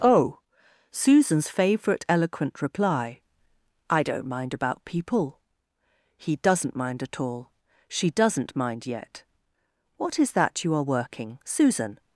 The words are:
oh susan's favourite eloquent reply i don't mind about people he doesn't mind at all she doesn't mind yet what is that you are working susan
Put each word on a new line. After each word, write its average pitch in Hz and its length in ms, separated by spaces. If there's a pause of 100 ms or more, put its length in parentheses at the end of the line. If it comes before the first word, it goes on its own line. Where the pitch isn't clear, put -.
oh 240 380 (520)
susan's 269 560
favourite 202 600
eloquent 165 540
reply 139 600 (680)
i 160 140
don't - 240
mind 127 260
about - 320
people 170 560 (800)
he 156 180
doesn't 185 400
mind 127 260
at - 160
all 123 320 (380)
she - 220
doesn't 220 440
mind 120 320
yet - 380 (720)
what - 220
is 285 140
that - 300
you 160 120
are 139 200
working 120 500
susan 117 540 (160)